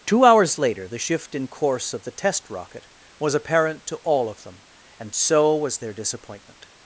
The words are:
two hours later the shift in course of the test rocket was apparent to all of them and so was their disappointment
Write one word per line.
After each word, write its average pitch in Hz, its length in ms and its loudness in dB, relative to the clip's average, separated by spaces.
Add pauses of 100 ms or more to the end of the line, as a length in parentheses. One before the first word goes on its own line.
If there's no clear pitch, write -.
two 240 200 4
hours 220 320 6
later 107 300 -2
the 113 120 -10
shift - 360 -4
in 135 120 -4
course 131 460 -2
of 117 100 -10
the - 80 -10
test - 380 -4
rocket - 380 -14 (320)
was 147 160 0
apparent 156 500 0
to 156 120 -10
all 135 320 0
of - 140 -14
them 92 200 -20 (360)
and 107 160 -14
so 151 400 2
was 147 240 -4
their 110 140 -10
disappointment - 760 -12 (180)